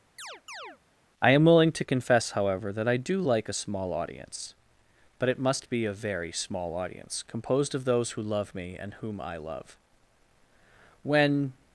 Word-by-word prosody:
I 120 - +7
am 145 +4 +8
willing 165 -1 +8
to - - -4
confess, 125 -3 +2
however, 100 0 -1
that 110 +3 -3
I 120 0 +3
do 185 +10 -2
like 115 -10 +1
a 100 - -5
small 95 -3 -4
audience. - - -8 0.6
But 125 - +2
it 130 - -3
must 130 0 -1
be 120 -3 -1
a 105 - -3
very 100 -5 -5
small 85 -1 -5
audience, 90 -1 -7
composed 130 +6 -1
of 135 -2 -4
those 120 -2 +1
who 115 - -7
love 105 -2 -4
me 90 -1 -10
and 100 +1 -11
whom 105 -3 -8
I 85 -1 -8
love. 80 0 -12 1.3
When 145 -1 +3
115 Hz, 165 wpm, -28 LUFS, 100-130 Hz, 1.3 s, am